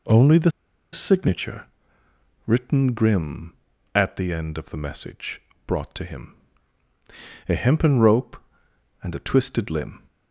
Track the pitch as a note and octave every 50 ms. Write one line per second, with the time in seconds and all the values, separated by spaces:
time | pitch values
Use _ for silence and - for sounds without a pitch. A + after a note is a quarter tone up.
0 | _ - A2 A2+ C3 C#3+ D#3 E3+ D#3+ E3+ - _ _ _ _ _ _ _ - -
1 | - - G3 F#3 - - - - - - - - - _ _ _ _ _ _ _
2 | _ _ _ _ _ _ _ _ _ - A2 B2+ - - D3 C3+ C3+ C3 A#2+ -
3 | A2+ A2 G#2+ F2+ D#2 D2+ - - E2 E2+ _ _ _ _ _ _ _ _ _ G#2
4 | G2 - _ - F#2 F2+ E2+ E2 D#2+ D#2+ D2+ D#2 D2+ - - D#2 D2+ D2 - -
5 | - - - _ - - - - _ _ _ _ _ - F#2 D#2 C#2+ - _ -
6 | F2+ E2+ D#2 C2 - - _ _ _ _ _ _ _ _ _ _ _ _ _ _
7 | _ _ - - - - - - _ - E2+ - - B2+ D3+ D#3 - D3+ C#3+ B2
8 | A2+ A2 G#2+ B2 B2+ _ - - _ _ _ _ _ _ _ _ _ _ _ _
9 | - F2+ D#2+ C#2+ _ - - C3+ - - - A#2+ G#2 - D#2+ D#2 C2 A1 - -
10 | _ _ _ _ _ _